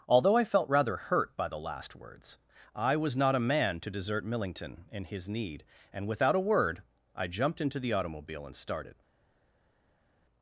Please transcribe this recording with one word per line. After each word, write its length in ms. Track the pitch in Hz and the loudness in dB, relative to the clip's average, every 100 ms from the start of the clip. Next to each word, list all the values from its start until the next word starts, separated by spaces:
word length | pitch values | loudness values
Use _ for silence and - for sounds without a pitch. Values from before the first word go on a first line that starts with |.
| - | 8
Although 280 | 123 175 | 6 8
I 80 | 233 | 4
felt 260 | 220 196 - | 4 2 4
rather 280 | 143 123 90 | 2 2 -2
hurt 380 | - - - | 0 0 0
by 120 | - 85 | -4 -4
the 120 | 78 | -4
last 360 | 80 69 - | -6 -8 -10
words, 440 | - 57 - - - _ - - | -12 -16 -16 -16 -18 _ -20 -14
I 200 | - 120 | -2 0
was 220 | 151 156 127 | 2 0 2
not 180 | 135 | 2
a 40 | 135 | 2
man 400 | 120 151 110 85 | 2 2 0 -2
to 100 | 107 | -4
desert 360 | 98 92 107 | -4 -2 -2
Millington 600 | 90 117 95 85 76 58 - | -2 -4 -4 -6 -10 -12 -12
in 140 | 104 | -12
his 240 | 90 98 87 | -8 -8 -6
need, 340 | 110 101 73 - - - | -4 -6 -8 -16 -20 -12
and 140 | 98 101 | -8 -4
without 280 | 107 135 | 2 2
a 100 | 185 | 4
word 380 | 190 202 90 87 - _ _ | 2 2 2 -2 -12 _ _
I 120 | - 92 | -6 -6
jumped 340 | 90 139 165 | 0 0 0
into 180 | 147 135 | -2 -2
the 140 | 123 | 0
automobile 520 | 101 85 76 76 76 | 0 0 -6 -8 -10
and 100 | 71 | -8
started. 400 | - - 85 71 - _ _ _ _ _ _ _ _ _ _ _ _ _ _ | -8 -6 -6 -6 -18 _ _ _ _ _ _ _ _ _ _ _ _ _ _